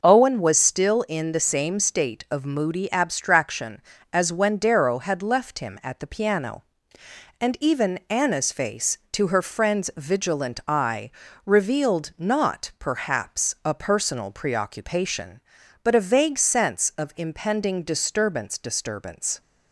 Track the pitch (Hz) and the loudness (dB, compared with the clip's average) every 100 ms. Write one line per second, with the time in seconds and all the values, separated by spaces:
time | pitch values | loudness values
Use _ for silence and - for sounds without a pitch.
0 | 175 214 262 247 165 156 - - 196 208 | 10 8 8 4 2 4 2 2 2 2
1 | 160 160 160 160 - 143 151 202 - - | -2 -4 -2 -2 -2 -2 -2 -2 -2 -2
2 | 135 107 - 143 135 143 151 170 190 180 | -4 -6 -8 -6 -4 -4 -2 -4 -2 0
3 | 170 - - 170 151 - 113 104 - - | -2 -4 4 4 4 -8 -8 -12 -20 -20
4 | _ 175 170 170 202 208 220 226 131 123 | _ 0 0 2 0 2 4 4 4 0
5 | 156 185 202 254 247 - 120 98 131 131 | -2 -4 0 0 -2 -12 -12 -10 -12 -10
6 | - - 214 190 120 - _ _ _ - | -10 -4 -2 -2 -4 -10 _ _ _ -20
7 | - - - _ 240 247 302 294 202 185 | -20 -20 -20 _ -2 0 0 2 2 0
8 | _ 226 285 147 - - 120 113 - - | _ 0 2 0 -2 -2 -6 -4 -4 -4
9 | _ - 196 190 - - 214 208 185 - | _ -2 2 2 0 0 2 2 -4 -10
10 | 143 196 185 147 131 117 - 151 123 113 | -2 -2 0 -2 -4 -6 -2 0 0 -4
11 | 113 - - - - 208 196 277 269 175 | -8 -18 -20 -16 4 4 4 0 2 0
12 | - - 175 277 240 - - _ - 127 | -4 -6 -2 0 0 -2 -14 _ -6 -6
13 | - 135 - - - - - - - 202 | -2 -2 -2 -4 -6 -4 -4 -4 0 0
14 | - 127 98 - 147 113 104 - - 175 | 0 -4 -8 -6 -4 -2 -4 -10 -6 -4
15 | 185 - 90 101 _ _ - _ 233 233 | -4 -6 -10 -18 _ _ -20 _ 2 2
16 | 185 254 311 269 - 247 180 98 - - | 4 2 2 0 0 2 0 0 -4 -4
17 | 151 - 160 156 214 214 202 185 160 151 | -8 -6 -8 -4 -2 -2 -2 -4 -4 -4
18 | - 214 214 143 101 - 120 - - 104 | -2 0 0 -2 -6 -10 -6 -6 -6 -8
19 | 92 - - - _ _ _ | -10 -8 -6 -6 _ _ _